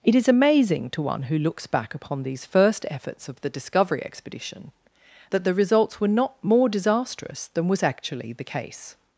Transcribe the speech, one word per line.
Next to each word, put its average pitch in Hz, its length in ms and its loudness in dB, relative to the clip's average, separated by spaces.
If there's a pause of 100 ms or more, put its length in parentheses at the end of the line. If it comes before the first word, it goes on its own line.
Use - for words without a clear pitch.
It 240 120 4
is 254 120 4
amazing 247 640 4
to - 100 -6
one 139 220 -4
who 139 140 -2
looks 156 300 -4
back - 260 -2
upon 139 300 -8
these 131 200 -8
first 196 460 2
efforts - 400 -10
of 135 120 -14
the 143 100 -4
Discovery 180 520 0
Expedition - 680 -14 (600)
that 190 120 0
the 185 100 2
results 202 460 2
were 214 80 2
not 226 340 2
more 233 280 4
disastrous 214 840 -2
than 165 140 0
was 190 160 0
actually 120 500 -4
the 131 120 -12
case. - 500 -12 (220)